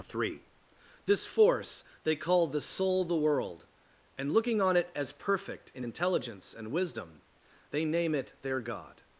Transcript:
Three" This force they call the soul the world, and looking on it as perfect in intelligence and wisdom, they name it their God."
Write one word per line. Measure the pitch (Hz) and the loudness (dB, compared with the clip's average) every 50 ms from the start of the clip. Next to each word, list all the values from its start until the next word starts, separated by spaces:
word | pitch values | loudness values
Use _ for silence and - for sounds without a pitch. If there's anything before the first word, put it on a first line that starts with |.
| - | -16
Three" | - - 113 117 98 78 71 - - _ _ _ _ _ - - - - - _ | -8 -4 -2 -2 -2 -4 -8 -14 -20 _ _ _ _ _ -20 -20 -20 -20 -10 _
This | - 202 190 - | 2 2 2 2
force | - - 226 214 185 139 113 101 - - - - - - - _ | 0 4 6 6 6 6 2 0 -2 -4 -4 -4 -10 -20 -4 _
they | 156 156 | 0 0
call | 156 - 165 180 180 170 | 0 2 2 4 4 4
the | 147 135 147 | 2 0 0
soul | - - - - 190 185 185 185 180 | 0 0 0 2 2 2 2 2 0
the | 160 175 | 0 0
world, | 160 151 156 147 131 110 95 85 80 - - _ _ _ _ _ _ _ _ _ | 2 2 2 2 2 0 -4 -8 -12 -16 -20 _ _ _ _ _ _ _ _ _
and | - 139 143 | -6 -4 2
looking | 160 220 214 240 226 208 | 2 2 2 2 0 2
on | 196 185 180 | 2 4 4
it | 175 175 - - | 4 2 2 -4
as | 147 143 135 | -4 -4 -4
perfect | - - - 196 196 185 - - 101 - - - - | -6 -6 -2 -2 -2 -2 -2 -8 -10 -10 -12 -16 -10
in | 131 | -8
intelligence | 127 117 110 - 175 185 185 151 113 120 104 95 - - - | -8 -8 -4 -2 0 0 0 0 -2 -4 -10 -10 -12 -12 -10
and | 113 110 110 | -10 -8 -4
wisdom, | 127 170 185 165 - 117 87 82 80 76 _ _ _ _ _ - - - _ _ | -2 -2 -2 -2 -4 -8 -10 -10 -16 -20 _ _ _ _ _ -20 -20 -20 _ _
they | - 151 165 | -4 -2 -2
name | 156 156 170 170 160 151 | 0 0 0 0 0 0
it | 139 123 - - _ | -2 -4 -6 -14 _
their | - 135 131 131 | -6 -4 -4 -2
God." | 113 120 110 90 80 69 - - - _ _ | -2 -4 -6 -8 -10 -14 -20 -20 -20 _ _